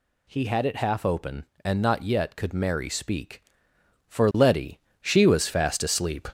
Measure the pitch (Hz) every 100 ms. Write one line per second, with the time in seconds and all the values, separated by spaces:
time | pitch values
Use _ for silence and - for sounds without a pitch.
0 | _ _ _ 139 117 117 127 - 107 107
1 | 98 85 67 69 - _ 98 98 117 113
2 | 95 117 80 - 95 92 92 82 65 -
3 | - 92 - - _ _ _ _ _ _
4 | _ - 110 107 135 82 69 - _ _
5 | - 190 202 85 - 87 78 - 76 -
6 | 87 76 -